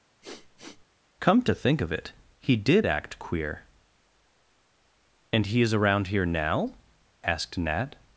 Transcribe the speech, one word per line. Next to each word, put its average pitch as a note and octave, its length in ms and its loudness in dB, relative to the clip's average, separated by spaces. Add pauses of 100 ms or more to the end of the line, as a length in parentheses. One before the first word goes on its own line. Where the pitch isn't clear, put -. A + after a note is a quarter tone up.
(1200)
Come G#3 240 4
to G#2+ 100 0
think C#3 280 0
of E2+ 100 -4
it - 220 -8 (260)
he - 160 2
did C3 320 2
act D2+ 340 -4
queer!" D#2 460 -6 (1700)
"And G#2+ 120 2
he A#2 160 0
is A2+ 120 2
around G2+ 340 2
here G2 180 0
now?" E2+ 500 -2 (480)
asked - 340 -4
Nat. F2 400 -4 (180)